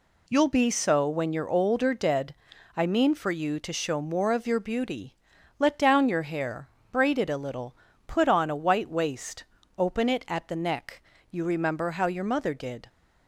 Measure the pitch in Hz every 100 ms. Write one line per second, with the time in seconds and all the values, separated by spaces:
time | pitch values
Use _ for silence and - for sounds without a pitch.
0 | _ _ _ 262 302 254 240 - - 147
1 | 143 160 160 160 - 180 190 233 254 247
2 | 175 139 139 - _ - - - 170 208
3 | 277 302 196 170 151 151 - 160 - 151
4 | 151 170 208 233 233 233 202 233 254 131
5 | 92 _ _ _ _ _ 285 294 277 277
6 | 269 165 151 156 131 123 135 _ _ 254
7 | 269 277 165 143 139 127 123 _ _ _
8 | - 330 302 180 156 147 165 196 233 160
9 | 160 131 - - - _ _ - 180 -
10 | 233 254 - 165 - 165 170 139 - -
11 | _ _ _ 175 170 170 160 156 170 165
12 | 180 180 196 269 190 139 127 120 - _
13 | _ _